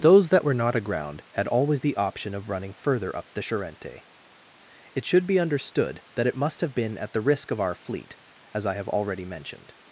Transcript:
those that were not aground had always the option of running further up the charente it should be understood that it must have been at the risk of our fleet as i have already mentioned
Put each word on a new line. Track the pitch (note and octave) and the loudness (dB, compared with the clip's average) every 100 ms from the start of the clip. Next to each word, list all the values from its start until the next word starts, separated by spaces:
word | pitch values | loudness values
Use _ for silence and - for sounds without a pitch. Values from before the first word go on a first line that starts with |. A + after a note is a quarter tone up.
those | D#3 G3 E3+ | 10 8 8
that | F#3 | 4
were | D3 | 4
not | B2 A#2 A#2+ | 2 2 0
aground | G#2 F2 D2 D2+ - | -2 -4 -4 -10 -6
had | - G2 | -4 0
always | A#2+ C#3+ C#3+ | 2 2 2
the | D3 G2+ | 0 0
option | G2 - G#2 | -2 -2 -8
of | G2+ G#2 | -8 -6
running | F#2+ G2 | -6 -6
further | - D3 B2+ F#2+ | -4 -2 0 -2
up | - - | -6 -8
the | - | -10
charente | - G#2+ F2 D2+ C#2+ B1+ - - - - - - - - - | -4 -4 -6 -10 -16 -16 -20 -20 -20 -20 -20 -20 -20 -20 -10
it | - | -8
should | - F3+ F3+ | 2 2 4
be | F#3 | 0
understood | E3+ C#3+ - - E2+ D#2+ - | 2 -2 -2 -2 -2 -6 -8
that | - A#2+ | -2 -2
it | - | 0
must | D3 - | -4 -2
have | D#3+ B2+ | -4 -2
been | A2 A2 | -4 -6
at | G#2+ | -4
the | A2 | 0
risk | A#2 C#3+ - | 0 0 -2
of | A2 | -2
our | F#2 | -2
fleet | F2 - G2 - - - - - | -4 -8 -8 -10 -20 -20 -20 -8
as | A2 | -4
i | G2+ F#2+ | -4 -4
have | G2 | -4
already | G#2 G2+ F#2 F2+ | -2 -2 -6 -8
mentioned | E2+ C#2+ - E2+ - - | -10 -12 -16 -20 -20 -20